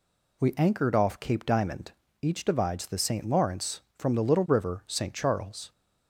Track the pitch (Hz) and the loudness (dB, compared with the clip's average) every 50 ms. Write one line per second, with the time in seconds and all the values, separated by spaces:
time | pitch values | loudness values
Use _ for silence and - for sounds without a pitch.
0 | _ _ _ _ _ _ _ _ 135 127 - - 156 190 208 - 143 123 113 110 | _ _ _ _ _ _ _ _ 0 0 2 2 2 2 2 2 0 2 4 4
1 | 104 98 - - - - 120 107 - - 117 113 104 90 - 80 87 - _ _ | 4 2 0 -4 -2 -2 -2 -2 2 2 2 2 2 -2 -6 -10 -14 -16 _ _
2 | _ _ _ _ - 151 170 - - - 170 127 98 87 87 90 - - 98 95 | _ _ _ _ -4 -4 -4 -2 -2 0 0 2 0 0 -2 -4 -6 -6 -4 -4
3 | - - 117 107 - 107 135 185 160 98 92 90 - - - - _ _ _ - | -2 -2 -2 -4 -2 0 2 2 2 0 -2 -6 -8 -8 -10 -12 _ _ _ -4
4 | - 135 123 117 110 117 151 185 185 160 139 113 95 90 90 95 _ - - - | -2 0 0 2 4 4 2 2 4 4 2 2 2 -2 -6 -6 _ -8 -6 -6
5 | 107 90 - - - 139 113 98 95 98 107 - - - _ _ _ _ _ _ | -6 -6 -6 -2 0 0 0 0 -4 -10 -12 -14 -16 -16 _ _ _ _ _ _
6 | _ | _